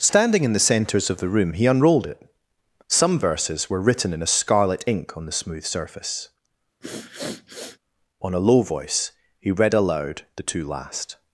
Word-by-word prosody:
Standing 210 -3 +5
in 120 -5 +1
the 100 - 0
centres 105 -3 +3
of 95 - -7
the 90 - -4
room 100 -5 0
he 115 +8 +2
unrolled 135 0 +4
it; - - -13 0.6
some 170 +1 +4
verses 80 - -1
were 95 -1 -3
written 110 -5 +1
in 80 - -8
a 80 - -5
scarlet 100 -4 +2
ink 110 -8 -3
on 80 0 -11
the 75 - -12
smooth 80 -1 -5
surface; - - -6 2.0
on 95 -1 -5
a 90 - -1
low 120 +6 +5
voice - - -2 0.3
he 100 - -3
read 110 +3 +2
aloud 100 -4 -1
the - - -10
two - - -5
last. - - -8
105 Hz, 170 wpm, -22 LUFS, 90-125 Hz, 2.0 s, Standing